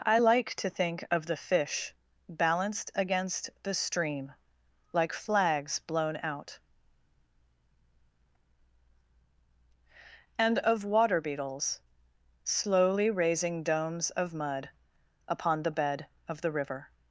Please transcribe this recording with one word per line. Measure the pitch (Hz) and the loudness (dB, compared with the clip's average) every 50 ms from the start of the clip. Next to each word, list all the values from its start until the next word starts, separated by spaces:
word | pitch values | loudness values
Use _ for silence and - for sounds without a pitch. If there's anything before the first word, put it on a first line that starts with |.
| - | 2
I | - 220 | 4 4
like | 233 240 226 233 254 233 - - | 6 6 6 6 4 2 -2 -6
to | - - 190 | -4 -4 -4
think | - - 180 170 170 170 - - | 0 0 -2 -2 -2 -6 -2 -2
of | 175 165 156 | -2 -2 0
the | 165 160 | -2 -4
fish | - - - 185 170 147 - - - - - - _ _ _ _ _ _ - | -4 0 0 2 2 2 0 -4 -6 -6 -8 -14 _ _ _ _ _ _ -16
balanced | 165 156 170 160 170 175 190 208 208 - - - - | -2 0 2 2 2 2 0 -2 -4 -6 -10 -6 -4
against | 202 190 180 190 185 190 185 - - - - _ _ - | -4 0 0 0 0 0 -2 -6 -8 -8 -12 _ _ -6
the | 196 190 | -4 -4
stream | - - - - 175 165 151 147 139 135 139 135 _ _ _ _ _ _ _ _ _ _ _ - | -4 -4 -2 -2 -2 -2 -2 -4 -6 -8 -10 -14 _ _ _ _ _ _ _ _ _ _ _ 0
like | 170 165 165 | 0 0 0
flags | - - - - 214 202 190 170 156 147 143 147 - - | -2 -8 -4 0 2 4 4 4 2 0 -2 -4 -8 -8
blown | _ - 160 160 156 156 156 | _ -4 -2 0 0 0 -2
out; | - - 160 147 143 - - - - _ _ _ _ _ _ _ _ _ _ _ _ _ _ _ _ _ _ _ _ _ _ _ _ _ _ _ _ _ _ _ _ _ _ _ _ _ _ _ _ _ _ _ _ _ _ _ _ _ _ _ _ _ _ _ _ _ _ _ _ _ _ _ _ _ _ _ - - - - - _ _ _ | -4 -6 -6 -6 -8 -10 -14 -20 -20 _ _ _ _ _ _ _ _ _ _ _ _ _ _ _ _ _ _ _ _ _ _ _ _ _ _ _ _ _ _ _ _ _ _ _ _ _ _ _ _ _ _ _ _ _ _ _ _ _ _ _ _ _ _ _ _ _ _ _ _ _ _ _ _ _ _ _ -20 -20 -20 -20 -20 _ _ _
and | - 226 226 226 214 | 2 2 4 4 4
of | - - 226 214 202 | 4 2 2 2 0
water | 202 208 220 233 220 196 165 | 2 4 4 6 6 4 0
beetles | 156 156 143 143 139 135 135 139 - - - - _ _ _ _ _ _ _ _ _ _ _ _ _ | 0 -2 -4 -4 -6 -6 -6 -4 -4 -6 -6 -8 _ _ _ _ _ _ _ _ _ _ _ _ _
slowly | - - - - 208 190 185 185 185 190 202 208 220 | -4 -4 -2 0 2 4 6 6 4 4 2 2 2
raising | 214 185 170 165 170 160 175 170 170 165 156 | 2 2 2 2 2 0 -2 -2 -4 -2 0
domes | 165 160 156 160 160 170 170 160 - | 0 0 0 0 -2 -4 -4 -6 -4
of | - - 180 175 165 | -2 -4 -4 -4 -4
mud | 156 147 143 139 135 135 - _ _ _ _ _ _ _ _ _ _ _ | -6 -4 -4 -4 -6 -6 -10 _ _ _ _ _ _ _ _ _ _ _
upon | - 170 - - 170 160 156 156 | -6 -6 -2 0 0 0 2 0
the | 170 | -2
bed | 151 160 147 143 143 139 - - _ _ _ | 0 0 0 0 -2 -4 -8 -16 _ _ _
of | - 160 - | -10 -8 -4
the | - 165 | -4 -2
river. | 151 151 135 - 131 135 143 - _ _ _ _ | 0 0 -2 -2 -6 -10 -10 -16 _ _ _ _